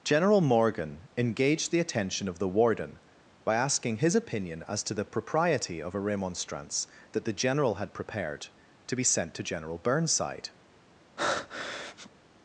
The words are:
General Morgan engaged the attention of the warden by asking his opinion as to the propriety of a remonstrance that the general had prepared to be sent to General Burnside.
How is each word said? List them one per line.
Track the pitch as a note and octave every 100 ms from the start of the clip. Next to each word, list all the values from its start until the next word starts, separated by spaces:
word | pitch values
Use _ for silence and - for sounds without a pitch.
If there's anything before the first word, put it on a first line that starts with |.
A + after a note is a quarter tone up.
General | - D3 F#3+ G#3
Morgan | D3+ A#2 A2+ G#2 D#2 D2+ -
engaged | - A#2+ G#2+ C3+ D#3 -
the | E3+
attention | E3+ A#2+ F#2+ - G2
of | F2
the | G2
warden | F#2+ A#2 F#2 D#2 D2 - _ _ -
by | -
asking | A2+ C#3 - B2+
his | G#2+ D#3+
opinion | G#3+ A3 A2 F2+ E2 E2
as | G#2
to | -
the | G2+
propriety | G2 A#2 - D#3 F3 C#3 - E2
of | D#2+
a | G2
remonstrance | G2+ G2+ F#2+ E2+ - D2 D2 - - - -
that | A2
the | A2+
general | F#2+ B2+ C#3 C3+
had | F#2+ G2
prepared | - - G#2+ E2 C#2+ - - - _ -
to |
be | B2
sent | B2 - E2+
to | -
General | G#2 F2+ D#2 E2+
Burnside. | A#2+ C#3+ E3 - D2 C2 - - _ - _ - _ - - - - - - - - - - - _ _